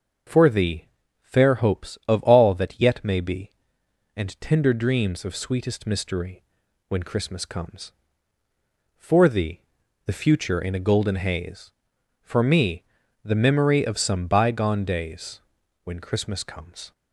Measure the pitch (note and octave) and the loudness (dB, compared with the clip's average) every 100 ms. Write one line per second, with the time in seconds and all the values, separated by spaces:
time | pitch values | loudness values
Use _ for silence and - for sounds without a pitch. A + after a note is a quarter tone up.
0 | _ _ _ D#3+ D#3+ G#2+ F2 E2 _ _ | _ _ _ 4 4 4 0 -4 _ _
1 | _ _ _ C3 C3+ B2+ A2 F#2 - - | _ _ _ 4 4 4 0 0 -8 -12
2 | - G#2+ - B2 A2 F2+ F#2+ - A#2+ - | -2 0 6 8 8 2 -4 2 0 0
3 | G#2+ F#2 F2 F#2 G2 _ _ _ _ _ | -4 -4 -4 -8 -10 _ _ _ _ _
4 | _ - G2+ - - D#3 C#3+ A#2 A#2 B2+ | _ -10 -10 -10 -2 2 2 2 0 0
5 | G2+ F2 F#2+ - - B2+ A#2+ - - G2+ | -2 -4 -10 -10 -6 -6 -6 -8 -4 -4
6 | - F#2 F2+ F#2 _ _ _ _ _ F#2+ | -4 -6 -6 -12 _ _ _ _ _ -6
7 | F2+ G#2 - F2+ - F#2 E2+ - - _ | -4 -8 -8 -12 -10 -10 -10 -14 -20 _
8 | _ _ _ _ _ _ _ _ _ _ | _ _ _ _ _ _ _ _ _ _
9 | - E3 F3 G#2+ D#2+ D#2+ _ _ _ _ | 0 4 4 4 -4 -8 _ _ _ _
10 | - F#2+ D3+ D3+ - F2 F#2+ F#2 F#2+ G#2 | -10 -2 2 2 0 -4 -2 -4 0 2
11 | G#2 F#2+ F#2 F2 E2+ F#2+ - _ _ _ | 0 -2 -2 -4 -6 -16 -20 _ _ _
12 | _ _ _ A#2+ B2 E3 G#2 D#2+ _ _ | _ _ _ 0 2 2 0 -4 _ _
13 | _ _ G#2 G#2+ B2 C#3+ C#3+ C#3+ A2+ G#2 | _ _ -4 2 2 2 2 2 0 -4
14 | - F#2+ F2 G2+ A#2 A2+ G#2+ G#2 G2 F2 | -4 -4 0 2 2 0 -2 -2 -2 -4
15 | D#2+ - - - _ _ _ _ - F2 | -6 -12 -16 -18 _ _ _ _ -12 -12
16 | - A2+ - G2 - - E2+ - - _ | -8 -8 -6 -10 -10 -16 -20 -20 -20 _
17 | _ | _